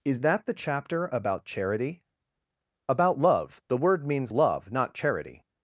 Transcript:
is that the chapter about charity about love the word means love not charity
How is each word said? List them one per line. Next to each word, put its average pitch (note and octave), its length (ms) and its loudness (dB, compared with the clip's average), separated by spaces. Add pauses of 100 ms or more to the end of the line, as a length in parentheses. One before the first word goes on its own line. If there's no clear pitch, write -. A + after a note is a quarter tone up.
is C3 180 -2
that E3 260 0
the A#3+ 80 -4
chapter D#3+ 520 -4
about G2+ 380 -4
charity G#2+ 580 -4 (880)
about E3+ 300 2
love B2+ 480 2
the B2+ 100 0
word D#3+ 300 2
means C3+ 240 -2
love G#2+ 420 2
not B2+ 220 -2
charity D#2+ 500 -4 (200)